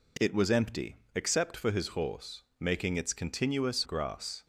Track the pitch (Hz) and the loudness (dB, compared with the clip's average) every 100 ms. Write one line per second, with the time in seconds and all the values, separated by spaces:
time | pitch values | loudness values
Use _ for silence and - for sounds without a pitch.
0 | _ - 107 104 98 117 113 87 60 - | _ 0 2 4 4 4 4 -2 -6 -10
1 | _ 92 - 156 170 - 120 101 80 - | _ -4 0 0 0 -2 0 0 -2 -2
2 | 71 50 - - _ _ 87 90 92 87 | -2 -4 -12 -16 _ _ 0 2 2 0
3 | 80 - 85 - 131 139 131 120 - 80 | -2 -4 -4 0 0 2 0 0 -2 -2
4 | 69 52 - - | -2 -4 -8 -10